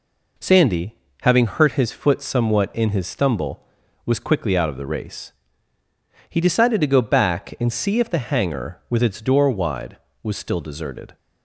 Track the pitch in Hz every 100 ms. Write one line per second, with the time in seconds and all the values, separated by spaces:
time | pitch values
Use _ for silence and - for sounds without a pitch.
0 | _ _ _ _ - 185 139 87 98 _
1 | _ _ 131 123 117 - 151 - 120 -
2 | 147 135 - 127 113 104 98 - 110 101
3 | 90 - 139 104 71 - _ _ _ _
4 | - 117 - 151 110 90 80 65 69 73
5 | 50 - - _ _ _ _ _ _ _
6 | _ _ _ 165 175 - 240 220 147 131
7 | 117 135 98 85 - - 120 - - 220
8 | 226 156 117 135 92 69 62 - _ 117
9 | 117 - 113 135 143 101 85 64 58 -
10 | _ _ 110 101 - 90 76 73 76 60
11 | 52 - _ _